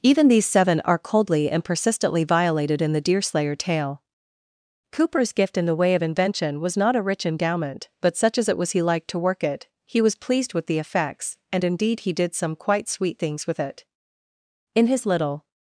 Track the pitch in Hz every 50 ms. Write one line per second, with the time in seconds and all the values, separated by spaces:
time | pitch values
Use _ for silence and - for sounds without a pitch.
0 | - 254 285 311 302 269 240 220 208 - - 202 185 185 170 160 - - 175 165
1 | - - - 214 214 - 165 151 147 139 - 165 - - 175 - - - - -
2 | - 175 160 170 160 156 175 165 175 170 160 151 147 147 151 143 165 156 156 151
3 | 147 - 180 196 196 - - 156 147 147 147 - - 185 170 156 147 139 139 -
4 | _ _ _ _ _ _ _ _ _ _ _ _ _ _ _ _ _ _ - -
5 | 320 330 - 330 247 - - - 196 190 - 190 170 170 160 160 180 180 185 175
6 | 170 160 160 165 185 196 196 - 170 151 143 147 165 180 - 202 196 226 254 240
7 | 190 196 196 - - 175 160 156 170 165 175 175 156 139 131 - - _ _ _
8 | - 175 - - - 226 - 247 220 - - - 175 - - 185 170 170 170 165
9 | _ - - 170 170 185 185 _ - 147 139 131 - _ _ _ _ _ - 226
10 | 220 220 - _ - - 254 262 254 - - 165 - - 165 156 156 - - 185
11 | 156 139 - _ - - - _ _ _ - 180 185 175 180 170 214 220 233 -
12 | - 196 165 175 175 175 - - 180 160 160 _ - - 202 208 220 - - -
13 | 190 180 - _ 180 156 151 147 - - 165 - 143 139 - - _ _ _ _
14 | _ _ _ _ _ _ _ _ _ _ _ _ _ _ _ 226 233 233 269 247
15 | - 208 180 165 156 143 143 147 _ _ _ _